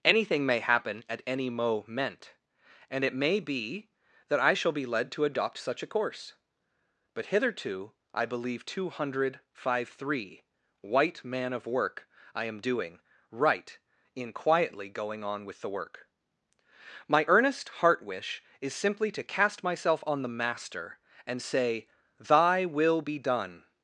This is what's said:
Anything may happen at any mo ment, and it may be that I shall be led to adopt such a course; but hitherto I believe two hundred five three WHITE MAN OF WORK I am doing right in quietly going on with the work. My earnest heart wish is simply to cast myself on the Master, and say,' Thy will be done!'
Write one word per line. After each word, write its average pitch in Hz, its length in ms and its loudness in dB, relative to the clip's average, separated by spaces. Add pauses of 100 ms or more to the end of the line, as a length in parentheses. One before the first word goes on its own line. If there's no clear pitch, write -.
Anything 180 420 4
may 123 140 2
happen 113 480 0
at 113 200 -8
any 131 220 -2
mo 117 380 0
ment, 113 460 -6 (560)
and 135 140 -2
it 131 100 0
may 147 260 2
be 143 500 -6 (400)
that 143 100 2
I 139 140 4
shall 175 180 2
be 147 140 -4
led 120 260 -2
to 151 140 0
adopt 123 320 -2
such - 260 -6
a 156 40 -8
course; - 460 -4 (800)
but 110 140 -6
hitherto 131 640 -2 (220)
I 117 120 0
believe 120 400 -4
two 185 240 -4
hundred 135 500 -2 (140)
five 123 360 -2
three 131 520 -6 (400)
WHITE 135 420 0
MAN 127 300 -4
OF 120 140 -6
WORK 117 400 -2 (260)
I 113 120 -4
am 110 140 -8
doing 98 400 -2 (300)
right 117 480 0 (380)
in 117 180 -8
quietly 156 560 0
going 107 340 -6
on 101 220 -6
with 98 160 -12
the 107 80 -4
work. 95 380 -8 (1000)
My 151 200 4
earnest 240 420 4
heart - 320 4
wish 101 400 -8 (200)
is 139 120 -4
simply 208 380 0
to 131 120 -8
cast - 400 0
myself 170 420 2
on 143 160 0
the 127 60 -2
Master, 120 720 -6 (280)
and 123 160 -6
say,' 120 460 0 (320)
Thy 175 460 6
will 160 360 2
be 151 160 -6
done!' 107 460 -2 (200)